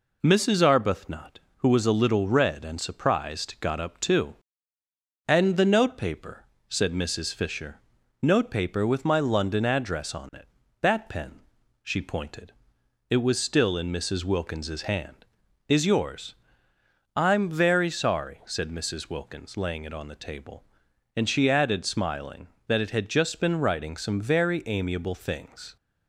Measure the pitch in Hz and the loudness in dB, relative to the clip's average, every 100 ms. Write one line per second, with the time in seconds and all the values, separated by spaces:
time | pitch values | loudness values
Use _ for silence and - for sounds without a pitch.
0 | _ _ 147 202 226 196 160 135 107 92 | _ _ 4 4 4 4 6 6 4 -2
1 | - 80 - - _ _ 131 123 110 110 | -6 -12 -12 -20 _ _ 4 6 4 4
2 | 120 107 98 131 120 73 80 82 - - | 4 2 4 2 2 -2 -10 -8 -8 -2
3 | 135 87 73 80 - - 85 78 85 _ | 0 0 -2 -8 -10 -6 -4 -4 -6 _
4 | - 180 73 - _ _ _ _ _ _ | 0 0 0 -10 _ _ _ _ _ _
5 | _ _ - 160 190 180 190 208 254 - | _ _ 2 4 4 4 4 6 4 0
6 | 90 76 - - _ _ _ - 95 87 | -6 -6 -12 -18 _ _ _ 0 0 0
7 | 87 - 80 - 85 - 76 - _ _ | -2 -4 -6 -6 -6 -6 -12 -16 _ _
8 | _ _ 143 208 240 110 90 101 107 131 | _ _ 2 2 2 -2 -2 0 0 0
9 | 160 156 139 107 98 107 117 135 113 82 | 0 0 2 2 2 0 0 -2 -2 -6
10 | - 71 67 - - _ _ _ 175 220 | -6 -10 -12 -20 -20 _ _ _ 0 0
11 | - - 71 - _ _ _ _ - 101 | -4 -10 -10 -16 _ _ _ _ -6 -6
12 | - 82 73 - - _ _ _ _ _ | -4 -8 -8 -14 -20 _ _ _ _ _
13 | _ 123 123 123 - 151 110 87 87 87 | _ 2 2 0 2 2 2 0 -2 -4
14 | - 95 90 92 82 80 80 76 - 98 | -2 -4 0 0 -2 -8 -8 -8 -4 -4
15 | - - _ _ _ _ - 147 170 180 | -6 -18 _ _ _ _ 0 2 4 0
16 | 73 67 - - _ _ _ _ _ _ | 0 -10 -18 -20 _ _ _ _ _ _
17 | _ - 175 208 196 156 175 180 175 - | _ 0 2 2 2 2 4 4 2 0
18 | 127 85 69 71 - - 78 82 - 80 | 0 0 -4 -14 -8 -6 -4 -6 -6 -8
19 | - 78 - 73 73 - 90 80 78 78 | -8 -8 -8 -16 -12 -6 -4 -4 -8 -10
20 | 73 73 - 73 69 - _ _ _ _ | -12 -14 -12 -12 -14 -20 _ _ _ _
21 | _ - 113 - 135 139 139 98 - - | _ -4 -2 2 2 4 2 -2 -4 -4
22 | 87 73 69 - 85 _ - 113 104 117 | -4 -4 -10 -14 -20 _ -2 -2 0 -4
23 | 104 147 160 - 170 165 127 82 76 82 | 0 0 -2 -2 -2 2 0 0 -4 -8
24 | - 101 110 160 175 175 - 101 90 90 | -4 -2 0 2 2 -2 -2 -2 0 -2
25 | 87 90 - 76 - - - _ _ _ | -4 -6 -4 -6 -8 -20 -20 _ _ _